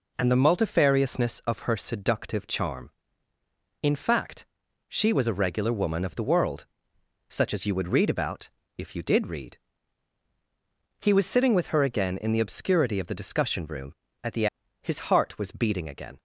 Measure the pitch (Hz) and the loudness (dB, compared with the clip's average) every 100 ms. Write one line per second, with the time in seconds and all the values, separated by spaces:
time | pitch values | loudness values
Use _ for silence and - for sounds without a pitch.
0 | _ - 123 127 139 175 226 - 143 139 | _ -2 2 4 4 2 0 4 4 4
1 | 135 - 120 - - 117 - 110 - 107 | 0 0 -2 -2 -4 -4 -2 -2 -2 -2
2 | 98 110 - 107 - - 87 65 62 _ | -2 -2 -2 -6 -4 -4 -2 -4 -12 _
3 | _ _ _ _ _ _ _ _ 147 147 | _ _ _ _ _ _ _ _ -2 0
4 | - 226 - - - _ _ _ _ - | 0 0 -2 -16 -20 _ _ _ _ 0
5 | 214 175 113 95 92 87 107 110 87 82 | 2 2 0 2 0 0 -2 0 0 0
6 | 92 - 110 170 98 73 - _ _ _ | -2 -4 0 0 0 -4 -14 _ _ _
7 | _ _ _ - - 98 104 92 87 127 | _ _ _ 0 0 0 0 0 2 2
8 | 190 113 78 95 - _ _ - 90 85 | 2 0 -2 -4 -14 _ _ -12 -8 -6
9 | - 202 123 78 64 - _ _ _ _ | 0 0 0 -8 -8 -18 _ _ _ _
10 | _ _ _ _ _ _ _ _ _ _ | _ _ _ _ _ _ _ _ _ _
11 | 208 196 190 247 254 196 - 156 139 120 | 2 4 4 2 4 2 2 0 2 0
12 | 92 92 110 113 110 - - 180 127 101 | -2 0 0 0 0 -2 2 2 2 0
13 | 90 92 - - 135 - 76 71 69 - | -2 -4 -2 0 0 -2 -4 -6 -8 -14
14 | _ _ 120 117 104 _ _ _ - 156 | _ _ -6 -2 -2 _ _ _ -4 -4
15 | - 180 - - 101 - 110 92 78 69 | 2 2 2 -4 -6 -2 -2 0 -4 -10
16 | 58 67 | -14 -12